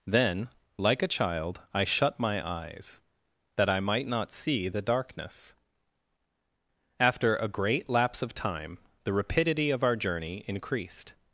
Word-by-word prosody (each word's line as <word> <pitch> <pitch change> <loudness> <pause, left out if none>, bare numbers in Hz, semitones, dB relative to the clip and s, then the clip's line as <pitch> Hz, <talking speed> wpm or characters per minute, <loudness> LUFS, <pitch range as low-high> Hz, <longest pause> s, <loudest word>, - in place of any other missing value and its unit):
Then, 110 0 +3 0.3
like - - +3
a - - +3
child, 85 +1 -1
I 100 +1 +3
shut 140 +8 +2
my 105 -6 -1
eyes, 85 -1 -9 0.5
that 100 - +4
I 95 0 +3
might 105 +7 0
not 115 -3 -2
see 135 - -1
the 105 +3 -3
darkness. 125 +5 -4 1.5
After 125 -2 +5
a 110 - -1
great 100 +4 0
lapse 120 0 +2
of 120 -3 -4
time, 80 -7 -5 0.3
the 100 - -2
rapidity 155 +9 +2
of 130 -2 -1
our 120 -1 +5
journey 90 -2 -4
increased. 100 0 -6
105 Hz, 145 wpm, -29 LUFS, 95-125 Hz, 1.5 s, After